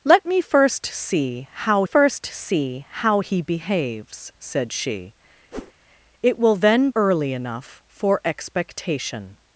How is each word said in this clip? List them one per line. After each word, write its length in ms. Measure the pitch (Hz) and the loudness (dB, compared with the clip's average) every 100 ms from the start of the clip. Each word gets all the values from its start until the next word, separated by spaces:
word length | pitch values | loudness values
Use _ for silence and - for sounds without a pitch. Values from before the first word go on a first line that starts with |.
"Let 220 | 269 370 | 6 6
me 160 | 339 370 | 6 -2
first 460 | - 277 269 - - | 2 4 4 0 -8
see 600 | - - 175 131 120 135 | -10 -4 -2 -2 -6 -12
how 320 | - - 202 | -8 0 2
first 440 | 190 285 285 - - | 4 4 4 2 -12
see 580 | - - 175 135 127 139 | -14 -2 -2 -2 -6 -12
how 300 | - 220 208 | -2 0 2
he 240 | - 185 | 0 -2
behaves," 920 | 156 165 165 190 131 110 104 - - _ | -2 -4 -2 -2 -2 -6 -12 -18 -18 _
said 340 | - 143 117 | -6 -4 -4
she; 400 | - 139 104 92 _ _ _ _ - - _ _ _ _ _ | -4 -6 -6 -10 _ _ _ _ -16 -16 _ _ _ _ _
"it 160 | 240 220 | 0 4
will 200 | 226 202 | 2 4
then 340 | 208 233 269 | 4 4 2
early 380 | 233 196 170 143 | 2 2 2 0
enough 500 | 127 123 117 - - _ | -4 -6 -8 -12 -20 _
for 340 | _ 202 196 160 | _ 0 0 0
expectation." 1120 | - - 180 175 - - 143 - 113 95 101 _ | -6 -6 -6 -6 -8 -6 -4 -4 -10 -12 -18 _